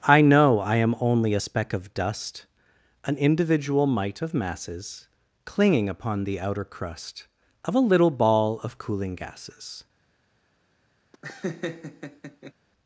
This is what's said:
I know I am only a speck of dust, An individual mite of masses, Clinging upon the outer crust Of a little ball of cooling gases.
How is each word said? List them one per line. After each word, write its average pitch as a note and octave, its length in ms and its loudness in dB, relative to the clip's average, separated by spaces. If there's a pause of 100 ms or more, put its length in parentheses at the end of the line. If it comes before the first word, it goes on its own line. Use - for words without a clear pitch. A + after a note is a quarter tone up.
I D3 180 6
know C#3+ 380 6
I G#2 180 0
am A2+ 220 2
only A#2 360 0
a G2 60 -2
speck - 340 -6
of F#2+ 200 -6
dust, - 520 -6 (580)
An C#3+ 140 -4
individual C#3+ 680 2
mite G2+ 360 -2
of D#3+ 120 -6
masses, F2+ 760 -8 (360)
Clinging D#3+ 440 2
upon G2+ 340 -6
the G2 160 -4
outer G2 240 -4
crust - 640 -14 (380)
Of F3 100 -4
a C4 60 4
little F3+ 300 4
ball A2 500 2
of - 180 -10
cooling G2 380 -6
gases. - 680 -16 (3000)